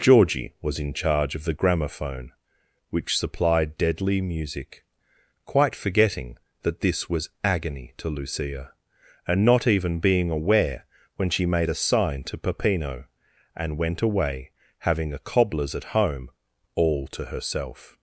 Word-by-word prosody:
Georgie 100 Hz, -, +6 dB
was 75 Hz, 0 st, -2 dB
in 75 Hz, -1 st, -4 dB
charge 75 Hz, -1 st, +1 dB
of 80 Hz, 0 st, -8 dB
the 80 Hz, -, 0 dB
gramophone 75 Hz, -7 st, -1 dB, 0.6 s
which -, -, 0 dB
supplied 80 Hz, -3 st, +1 dB
deadly 95 Hz, +4 st, +1 dB
music, 80 Hz, -5 st, -6 dB, 0.6 s
quite -, -, +3 dB
forgetting 95 Hz, -, +1 dB, 0.3 s
that -, -, -2 dB
this -, -, 0 dB
was 80 Hz, -2 st, -2 dB
agony 80 Hz, -10 st, -1 dB
to 80 Hz, -, -5 dB
Lucia, 70 Hz, -1 st, -5 dB, 0.6 s
and 95 Hz, +4 st, +3 dB
not 125 Hz, +1 st, +6 dB
even 90 Hz, -6 st, +3 dB
being 90 Hz, -1 st, +3 dB
aware 80 Hz, -, +2 dB, 0.3 s
when 95 Hz, -2 st, 0 dB
she 90 Hz, +2 st, +1 dB
made 85 Hz, -1 st, +1 dB
a 80 Hz, -, 0 dB
sign 70 Hz, -2 st, +1 dB
to -, -, -7 dB
Peppino, 70 Hz, -, -2 dB, 0.5 s
and 80 Hz, -2 st, -4 dB
went 85 Hz, +1 st, -2 dB
away 75 Hz, -, 0 dB, 0.3 s
having 80 Hz, -3 st, -1 dB
a 70 Hz, -, -7 dB
cobbler's 80 Hz, -, +1 dB
at -, -, -6 dB
home 75 Hz, -, 0 dB, 0.5 s
all 75 Hz, -5 st, +2 dB
to -, -, -7 dB
herself. -, -, -6 dB
80 Hz, 140 wpm, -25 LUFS, 70-90 Hz, 0.6 s, Georgie